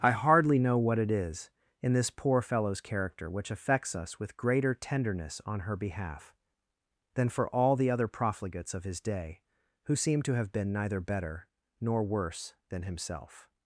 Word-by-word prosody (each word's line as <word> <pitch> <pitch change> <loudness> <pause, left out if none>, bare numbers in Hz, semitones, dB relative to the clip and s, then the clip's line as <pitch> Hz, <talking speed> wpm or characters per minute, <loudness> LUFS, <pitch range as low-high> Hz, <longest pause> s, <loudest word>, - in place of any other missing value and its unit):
I 125 - +9
hardly 150 +3 +7
know 125 -1 +4
what 115 -1 +3
it 110 -1 +2
is, 90 -6 -2 0.3
in 125 - +2
this 125 -1 +4
poor 130 -1 +2
fellow's 105 -4 -1
character, 95 -6 -5
which 100 +4 -6
affects 135 +5 +1
us 85 +1 -8
with 105 -1 -8
greater 130 +2 +3
tenderness 105 - -3
on 105 0 -4
her 105 +3 -4
behalf 95 -5 -7 0.8
than 125 -1 +2
for - - 0
all 125 +2 +5
the 130 -1 +3
other 120 -2 +2
profligates 105 -6 -3
of 95 - -7
his 95 -3 -6
day, 90 -5 -6 0.4
who 150 - +2
seem 150 +1 +2
to 140 - 0
have 115 -5 -1
been 100 -2 -2
neither 105 -1 -1
better 90 -3 -5 0.3
nor 115 -1 +1
worse 100 -5 -3
than 90 -2 -6
himself. 90 -2 -9
105 Hz, 175 wpm, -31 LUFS, 95-125 Hz, 0.8 s, I